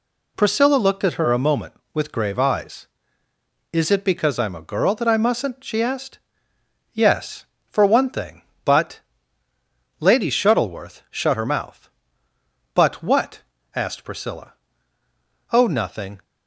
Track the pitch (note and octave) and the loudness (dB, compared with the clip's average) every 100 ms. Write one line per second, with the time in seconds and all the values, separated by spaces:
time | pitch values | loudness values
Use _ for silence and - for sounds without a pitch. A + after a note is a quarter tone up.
0 | _ _ _ - G#3 - C#4+ C#4 G3 F#3+ | _ _ _ 0 0 4 4 4 2 0
1 | F#3 C#3+ C#3 B2 C#3+ C3+ E2 _ _ D#3 | -2 0 0 2 0 0 -4 _ _ -6
2 | D3 B2 G#2 G2 C3+ F#2 - - - _ | -4 -2 -2 0 0 0 -6 -20 -20 _
3 | _ _ _ _ _ _ _ E3 D#3+ G3 | _ _ _ _ _ _ _ -4 0 0
4 | G3 F3 D3+ B2 G#2+ F2 D#2+ G#2 D3+ G#3+ | 0 0 -2 0 -4 -6 -8 -2 -2 0
5 | A#3 A3 A#3 A#3+ C#4 - - A3 A#3 C4+ | 0 2 0 -2 -6 -8 -8 -4 -4 -6
6 | - - _ _ _ _ _ _ _ - | -12 -20 _ _ _ _ _ _ _ 2
7 | A3 A2 - - _ _ _ - G3+ A3+ | 2 2 -6 -18 _ _ _ 2 4 4
8 | C4 A2 E2 E2 _ _ - D3 E3 - | 2 -6 -10 -14 _ _ 2 2 2 -12
9 | _ _ _ _ _ _ _ _ _ _ | _ _ _ _ _ _ _ _ _ _
10 | E3 B3 F3+ - G3 G#3+ G#2+ E2 F2 - | 2 2 0 0 2 2 0 -6 -14 -18
11 | _ - D#3+ A#2 A2+ C#3+ - _ _ _ | _ -4 -2 0 -2 -4 -6 _ _ _
12 | _ _ _ _ _ _ _ - D#3 - | _ _ _ _ _ _ _ 2 2 0
13 | E3 C#4 - - _ _ _ C3 G2 - | -2 -2 -2 -14 _ _ _ -6 -6 -8
14 | - G2 A#2+ E2 - _ _ _ _ _ | -12 -10 -10 -10 -16 _ _ _ _ _
15 | _ _ _ _ _ A#3+ A#3 C3 F#2+ - | _ _ _ _ _ 2 2 0 -4 -6
16 | G2 G2+ _ _ | -10 -12 _ _